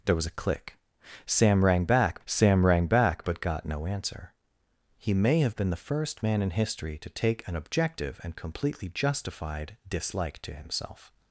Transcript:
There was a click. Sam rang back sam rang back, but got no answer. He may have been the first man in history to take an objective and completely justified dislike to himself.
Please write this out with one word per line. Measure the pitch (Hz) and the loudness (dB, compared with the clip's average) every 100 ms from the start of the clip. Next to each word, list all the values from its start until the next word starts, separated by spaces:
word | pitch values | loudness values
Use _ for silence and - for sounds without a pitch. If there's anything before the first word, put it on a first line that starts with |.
There | - | 2
was | 85 | 0
a | 80 | 0
click. | - - 76 - _ _ _ - - | -4 -4 -4 -6 _ _ _ -20 -20
Sam | - - 110 98 | -4 4 4 6
rang | 95 90 | 6 4
back | 85 127 104 - | 4 2 2 -2
sam | - - 107 95 | -10 4 6 6
rang | 92 87 85 | 6 6 4
back, | 120 110 78 | 4 4 0
but | - 85 | -4 -4
got | 90 78 80 | -4 -4 -4
no | 76 82 | -6 -4
answer. | 101 - - - _ _ _ _ _ _ _ | -6 -8 -12 -18 _ _ _ _ _ _ _
He | - | 0
may | 98 110 160 | 2 4 4
have | 131 101 | 2 0
been | 95 | -2
the | 87 | -2
first | - 147 156 - | -4 -4 -4 -4
man | 110 107 | 0 0
in | 95 | 0
history | 87 110 - 82 76 | 0 -2 -4 -8 -8
to | - | -12
take | - 113 113 - | -2 -2 0 -4
an | 85 | -6
objective | - - 160 - 71 - | -4 -2 -2 -4 -8 -6
and | 123 - | -12 -8
completely | 80 - 143 - 90 | -10 -4 -4 -4 -10
justified | - 139 143 - - 78 76 78 101 - | -2 -2 -2 -8 -8 -8 -6 -8 -12 -8
dislike | 85 - 98 82 - | -6 -4 -4 -4 -6
to | - | -14
himself. | 73 69 - - - - _ _ | -12 -8 -8 -8 -14 -20 _ _